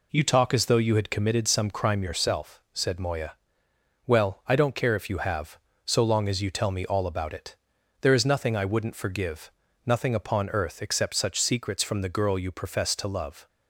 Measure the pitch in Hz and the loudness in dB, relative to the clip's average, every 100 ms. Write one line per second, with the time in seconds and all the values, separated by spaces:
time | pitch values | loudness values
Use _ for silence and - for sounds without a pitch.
0 | _ 147 147 131 123 123 - 117 113 110 | _ 0 4 4 4 2 4 4 6 2
1 | 101 - 104 117 110 - 107 - 110 101 | 2 0 2 2 2 0 0 0 0 2
2 | 90 - - 87 - - _ - - 90 | -2 -2 -2 -2 -6 -20 _ -4 -4 -2
3 | 90 82 78 - _ _ _ _ _ _ | -4 -4 -6 -12 _ _ _ _ _ _
4 | - 117 98 - - 135 143 - 127 104 | 2 4 4 -2 0 2 2 2 0 0
5 | - 90 95 80 76 - _ _ - - | -2 -4 -2 -4 -8 -16 _ _ -2 0
6 | 113 107 101 92 98 - 107 92 - 98 | 2 2 0 -2 -2 -2 -2 -2 -2 -2
7 | 92 82 80 82 - - _ _ _ _ | -2 -4 -6 -10 -16 -20 _ _ _ _
8 | 135 131 127 139 123 107 98 110 110 - | 2 4 2 0 0 0 0 0 -2 -6
9 | 104 92 90 78 - _ _ _ - 120 | -6 -4 -4 -6 -14 _ _ _ 0 0
10 | 135 110 - 107 98 107 82 - 104 - | 2 -2 0 -2 0 -2 -2 -6 -6 -2
11 | 101 - 98 - - 123 - 98 - 104 | -2 -2 -4 -2 -2 -2 -2 -4 -2 -2
12 | 95 98 104 95 92 - 98 - 92 - | -2 0 0 0 -4 -8 -6 -4 -2 -4
13 | 101 95 73 - - _ | -4 -6 -8 -12 -20 _